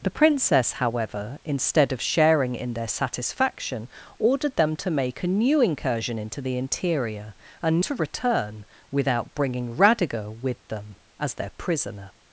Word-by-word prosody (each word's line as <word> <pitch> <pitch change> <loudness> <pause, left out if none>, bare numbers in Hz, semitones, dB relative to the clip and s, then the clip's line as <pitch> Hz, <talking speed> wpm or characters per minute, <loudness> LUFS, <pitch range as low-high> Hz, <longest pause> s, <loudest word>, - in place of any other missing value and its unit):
The 190 - +1
princess, 260 - +4
however, 115 -2 -3
instead 145 0 +2
of 130 -3 -3
sharing 155 -6 +4
in 120 0 -5
their 115 0 -5
satisfaction, 125 - -2 0.3
ordered 265 +4 +1
them 155 -1 +3
to 185 - -3
make 135 -6 -2
a 180 - -1
new 240 +11 +3
incursion 125 - 0
into 110 +6 -7
the 130 -1 -3
interior, 125 - -2 0.3
and 165 +1 +2
to 285 - -1
return 110 - -2 0.3
without 135 -4 0
bringing 125 -4 -3
Radiger 175 - +4
with 130 -2 -4
them 105 -2 -9 0.2
as - - -2
their - - -6
prisoner. 105 - -3
135 Hz, 145 wpm, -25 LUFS, 115-175 Hz, 0.3 s, princess